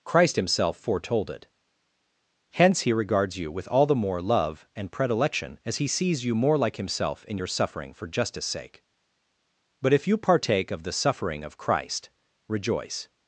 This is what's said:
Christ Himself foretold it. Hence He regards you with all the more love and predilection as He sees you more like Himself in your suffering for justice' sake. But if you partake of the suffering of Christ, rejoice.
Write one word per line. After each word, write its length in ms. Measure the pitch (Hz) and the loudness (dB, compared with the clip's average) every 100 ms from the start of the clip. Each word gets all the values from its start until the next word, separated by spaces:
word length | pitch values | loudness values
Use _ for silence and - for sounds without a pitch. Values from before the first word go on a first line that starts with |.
Christ 340 | - 165 175 - | 2 4 4 2
Himself 400 | 92 - 87 - | -2 0 0 -2
foretold 540 | - 92 - 117 80 | -2 -2 0 -2 -2
it. 160 | 71 - _ _ _ _ _ _ _ _ _ _ | -10 -16 _ _ _ _ _ _ _ _ _ _
Hence 300 | - 180 190 | 4 6 6
He 100 | 123 | 2
regards 460 | 113 101 104 98 95 | 0 2 2 2 -2
you 140 | 78 | -6
with 160 | 85 - | -8 0
all 180 | 127 147 | 2 4
the 100 | 135 | 2
more 260 | 101 90 | 0 -2
love 440 | 92 117 80 78 _ | 0 0 0 -6 _
and 180 | - 101 | -10 -10
predilection 680 | - 131 110 151 - 65 - | -4 -2 0 0 -2 -8 -10
as 140 | - - | -8 -4
He 100 | 143 | -4
sees 360 | - 185 147 | -2 -2 0
you 100 | 120 | 0
more 240 | 113 135 151 | 0 2 2
like 200 | 117 - | 0 -2
Himself 460 | 95 - 85 73 - | -8 -4 -4 -4 -8
in 120 | 101 | -8
your 120 | 90 | -6
suffering 440 | - 104 82 69 | -2 -2 -4 -14
for 140 | - 82 | -12 -8
justice' 400 | 101 117 85 - | -4 -4 -6 -8
sake. 360 | - 62 - _ _ _ _ _ _ _ _ _ _ | -8 -10 -20 _ _ _ _ _ _ _ _ _ _
But 120 | 131 | 4
if 140 | 143 185 | 4 4
you 100 | 214 | 0
partake 540 | - 175 - 98 92 | 4 4 4 0 0
of 120 | 90 | -6
the 100 | 85 | -6
suffering 520 | - 143 - 95 76 | -2 0 0 -4 -4
of 120 | 76 - | -8 -6
Christ, 540 | - 87 - - - _ _ _ - | 0 0 0 -10 -12 _ _ _ -6
rejoice. 600 | 107 107 82 - - - _ | -4 -2 -4 -4 -12 -14 _